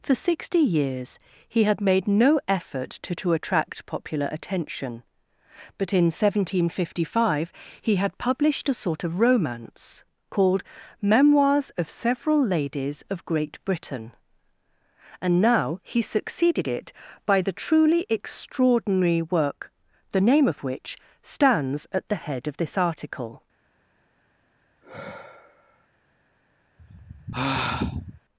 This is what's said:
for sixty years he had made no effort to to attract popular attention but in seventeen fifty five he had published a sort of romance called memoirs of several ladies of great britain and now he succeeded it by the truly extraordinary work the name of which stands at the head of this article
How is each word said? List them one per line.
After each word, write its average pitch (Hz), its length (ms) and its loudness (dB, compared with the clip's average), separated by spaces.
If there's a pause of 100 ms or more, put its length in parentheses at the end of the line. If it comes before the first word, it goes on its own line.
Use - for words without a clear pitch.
for 269 140 0
sixty - 440 -2
years 143 600 0 (280)
he 226 160 2
had 202 160 2
made 190 280 2
no 233 400 4
effort 156 420 -4 (140)
to - 120 -6
to 175 180 0
attract - 520 -2
popular 147 460 -6
attention 143 720 -6 (720)
but 190 160 -2
in 175 160 6
seventeen 190 600 0
fifty - 460 -4
five 170 360 0 (300)
he 214 160 0
had 196 200 -2
published 285 520 0
a 262 100 0
sort 160 240 -2
of 170 160 -4
romance 175 840 -2 (260)
called 190 320 2 (380)
memoirs 277 720 4
of - 200 -4
several 294 500 0
ladies 147 680 -2
of 185 160 -6
great 156 400 -4
britain 123 480 -6 (1080)
and 175 200 2
now 185 420 2
he - 180 -2
succeeded - 680 0
it - 240 -6 (320)
by 196 160 2
the 185 180 -4
truly 311 500 2
extraordinary 196 1120 0
work 160 520 -2 (400)
the 190 80 2
name 262 260 4
of - 160 -2
which - 340 -8 (260)
stands 147 680 0
at - 180 -4
the 190 140 -4
head 135 240 -6
of 147 80 -6
this - 220 -2
article 156 680 -4 (4000)